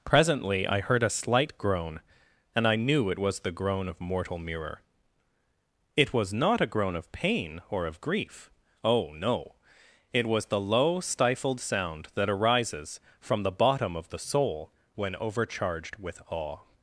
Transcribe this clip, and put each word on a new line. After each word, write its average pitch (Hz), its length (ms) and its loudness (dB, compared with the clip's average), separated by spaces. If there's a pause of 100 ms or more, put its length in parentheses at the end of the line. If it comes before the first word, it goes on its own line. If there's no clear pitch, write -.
Presently 135 640 4
I 101 140 2
heard 120 220 2
a 110 60 4
slight 123 480 0
groan, 85 440 -2 (540)
and 113 120 4
I 110 80 6
knew 120 340 2
it 92 100 -2
was 98 200 0
the 95 120 -4
groan 95 360 -2
of 90 140 -8
mortal 90 360 -2
mirror. 82 440 -8 (1120)
It 143 200 4
was 104 200 0
not 185 280 2
a 156 60 2
groan 101 280 -2
of 82 160 -6
pain 98 580 -4
or 90 180 -2
of 80 140 -8
grief - 500 -6 (340)
oh, 110 280 2
no! 87 420 -4 (580)
it 120 120 4
was 110 220 0
the 104 140 0
low 131 400 2
stifled 127 600 0
sound 85 540 -4
that 101 140 2
arises 107 680 0 (200)
from 107 240 -2
the 95 80 2
bottom 117 440 2
of 82 140 -8
the - 100 -10
soul 104 520 -2 (240)
when 98 220 -4
overcharged 104 800 -4
with 90 240 -10 (100)
awe. 76 280 -6 (240)